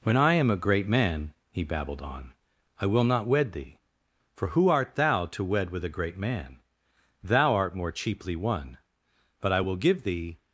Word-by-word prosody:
'When 115 +1 +3
I 145 +4 +6
am 155 -8 +4
a 105 - +2
great 100 +1 +1
man,' 85 -11 +1 0.2
he 90 - -4
babbled 75 -3 -6
on, 65 -1 -12 0.5
'I 100 - -1
will 120 +5 +4
not 120 -1 +2
wed 140 -2 +3
thee, 70 -5 -12 0.6
for - - -3
who 175 +3 +4
art 140 -7 +2
thou 145 - +2
to 100 - -6
wed 95 -1 -1
with 90 0 -6
a - - -4
great 85 +3 -6
man? 95 - -5 0.7
Thou - - +5
art 95 -2 0
more 90 -2 -4
cheaply 95 -4 -5
won. 80 - -4 0.6
But 100 - 0
I 95 0 +3
will 95 0 -2
give 180 - +2
thee....' 85 -3 -5
95 Hz, 195 wpm, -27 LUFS, 85-120 Hz, 0.7 s, I